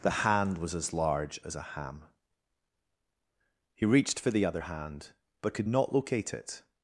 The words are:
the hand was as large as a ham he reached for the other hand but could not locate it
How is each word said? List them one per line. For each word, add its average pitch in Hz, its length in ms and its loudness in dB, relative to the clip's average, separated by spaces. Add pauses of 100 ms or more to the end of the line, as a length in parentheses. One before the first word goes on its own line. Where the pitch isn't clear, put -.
the - 240 2
hand 101 320 4
was 82 160 -4
as 85 200 -4
large 76 520 0
as 80 100 -8
a 73 180 -10
ham 73 320 -10 (1700)
he - 100 0
reached 131 340 4
for - 120 2
the 104 160 4
other 82 160 0
hand 76 520 -8 (280)
but 107 140 -2
could 107 160 -2
not 127 260 2
locate 127 400 0
it - 300 -12 (200)